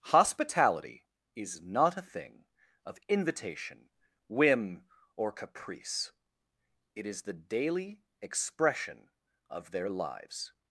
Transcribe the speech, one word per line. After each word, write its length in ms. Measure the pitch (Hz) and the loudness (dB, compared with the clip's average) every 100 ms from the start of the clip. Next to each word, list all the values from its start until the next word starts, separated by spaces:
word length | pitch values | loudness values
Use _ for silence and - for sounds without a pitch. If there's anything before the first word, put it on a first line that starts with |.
Hospitality 1000 | - 160 208 - 302 180 127 80 62 62 _ _ _ | 8 6 6 2 0 4 4 4 -6 -18 _ _ _
is 260 | 117 98 82 | -10 -10 -10
not 340 | 87 107 165 | -4 2 4
a 60 | 185 | 2
thing 440 | 180 - 69 55 _ _ _ _ | -10 -10 -10 -18 _ _ _ _
of 120 | - - - | -16 -16 -2
invitation, 840 | 202 165 - 104 78 - 57 _ _ _ _ _ | 0 0 -2 -10 -10 -12 -16 _ _ _ _ _
whim, 560 | 113 151 127 101 90 _ _ _ | 4 6 6 2 -8 _ _ _
or 160 | - 107 | -4 -4
caprice. 800 | - - - - 90 - - - _ _ _ _ _ _ _ _ | -4 -14 -12 -12 -12 -8 -6 -8 _ _ _ _ _ _ _ _
It 100 | - | -8
is 160 | 104 98 | -6 -6
the 120 | - | -8
daily 680 | 85 80 113 147 180 190 208 _ _ | -12 -4 0 0 -2 -4 -14 _ _
expression 880 | - - - - 156 127 - 62 _ _ _ _ _ | -6 -4 -4 4 4 4 -6 -10 _ _ _ _ _
of 220 | 87 - | -12 -6
their 180 | 92 95 | -4 -2
lives. 640 | 92 78 55 - - - _ _ | -2 -4 -6 -14 -14 -14 _ _